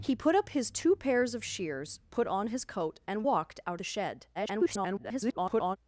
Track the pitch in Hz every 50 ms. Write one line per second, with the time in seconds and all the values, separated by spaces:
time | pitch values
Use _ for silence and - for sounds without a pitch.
0 | - - 262 240 - 302 339 392 415 - - 294 233 - - - - 320 392 -
1 | - 269 247 247 247 240 233 233 214 - - - 185 156 139 135 147 151 - -
2 | _ _ - - 233 170 185 196 208 233 226 262 - - - 202 165 160 - -
3 | _ - 196 214 214 277 247 165 156 - - - - 180 175 170 190 - - 214
4 | 190 151 107 123 - _ _ - 202 - 196 220 349 339 - 202 190 180 196 202
5 | - 208 226 262 202 240 - - 180 185 - 220 175 180 190 _ _